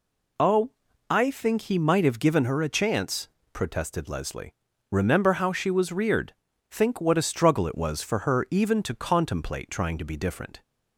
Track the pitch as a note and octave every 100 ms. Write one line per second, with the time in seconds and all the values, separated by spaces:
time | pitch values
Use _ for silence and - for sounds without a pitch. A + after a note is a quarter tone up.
0 | _ _ _ - E3+ G#3+ A#3 _ _ _
1 | _ F#3+ C4 - A3+ A3+ - F#3 D#3 F#3+
2 | D3+ A#2 D#3 D#3 B2 C3+ D#3 - G#3 C#3
3 | F#2+ - - _ _ - F2+ - D#2+ -
4 | C#2+ C#2 C#2 A1+ G1+ _ _ _ _ G2
5 | G2+ E3+ F#3+ F3+ F#3 F3+ G3 F#3 F3+ F3+
6 | A3 A#2+ - _ _ _ _ - A3 A#3+
7 | D#3+ E3 D3+ - E3 B2+ E2 - D#2+ D#2
8 | - A2 - B2 - F#3 G#3+ A3 - A#2
9 | - E3+ E3 F2 - C#2+ - - E2+ D#2+
10 | D#2 D#2 F2+ - - - _ _ _